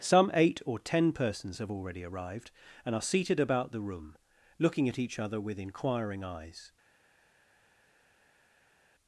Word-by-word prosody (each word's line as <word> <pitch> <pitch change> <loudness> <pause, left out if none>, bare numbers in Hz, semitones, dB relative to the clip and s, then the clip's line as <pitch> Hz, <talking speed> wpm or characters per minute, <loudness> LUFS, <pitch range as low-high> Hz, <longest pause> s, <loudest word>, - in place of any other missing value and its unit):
Some 185 +1 +8
eight 165 0 +5
or 125 -6 -3
ten 165 +4 +4
persons 100 - -3
have 110 - -6
already 95 -3 -7
arrived, 95 +7 -9 0.3
and 120 -2 -2
are 110 - -1
seated 185 -2 +2
about 130 -3 +2
the 115 -2 -5
room, 85 -6 -9 0.4
looking 160 -5 +3
at 120 - -6
each 120 -2 -3
other 110 0 -3
with 105 -1 -6
inquiring 100 +1 -3
eyes. 80 -3 -11
110 Hz, 140 wpm, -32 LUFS, 95-135 Hz, 0.4 s, Some